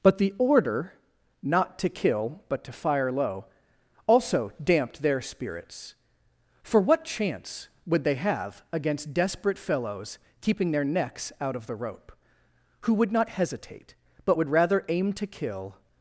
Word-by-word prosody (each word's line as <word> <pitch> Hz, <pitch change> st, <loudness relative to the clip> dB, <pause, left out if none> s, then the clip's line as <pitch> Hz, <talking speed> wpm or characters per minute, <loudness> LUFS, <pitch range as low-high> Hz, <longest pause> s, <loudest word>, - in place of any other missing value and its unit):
But 195 Hz, 0 st, +8 dB
the 195 Hz, -1 st, +2 dB
order 255 Hz, -1 st, +3 dB, 0.5 s
"Not -, -, +1 dB
to -, -, +1 dB
kill, 115 Hz, -, -1 dB
but 135 Hz, -, -3 dB
to -, -, -13 dB
fire 135 Hz, -1 st, 0 dB
low," 125 Hz, -8 st, -2 dB, 0.6 s
also 240 Hz, +2 st, +4 dB
damped 150 Hz, -5 st, +2 dB
their 140 Hz, -3 st, +2 dB
spirits, -, -, -10 dB, 0.7 s
for 220 Hz, -, +5 dB
what 320 Hz, +11 st, +4 dB
chance 215 Hz, -, -5 dB, 0.2 s
would 170 Hz, -1 st, +2 dB
they 145 Hz, -3 st, +2 dB
have 115 Hz, -, -3 dB
against 150 Hz, -2 st, -3 dB
desperate 190 Hz, +3 st, 0 dB
fellows 105 Hz, -4 st, -4 dB, 0.2 s
keeping 195 Hz, -6 st, +1 dB
their 145 Hz, -1 st, +1 dB
necks 160 Hz, +6 st, -2 dB
out 135 Hz, -2 st, -3 dB
of 115 Hz, -3 st, -9 dB
the 120 Hz, -, -6 dB
rope, 115 Hz, -4 st, -9 dB, 0.7 s
who 230 Hz, -, +3 dB
would 220 Hz, 0 st, +2 dB
not 225 Hz, -1 st, +2 dB
hesitate 165 Hz, -, -5 dB, 0.3 s
but -, -, +4 dB
would 160 Hz, -2 st, 0 dB
rather 170 Hz, +6 st, +4 dB
aim 185 Hz, +5 st, +1 dB
to 205 Hz, +1 st, -5 dB
kill 95 Hz, -, -8 dB
160 Hz, 150 wpm, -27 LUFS, 130-200 Hz, 0.7 s, But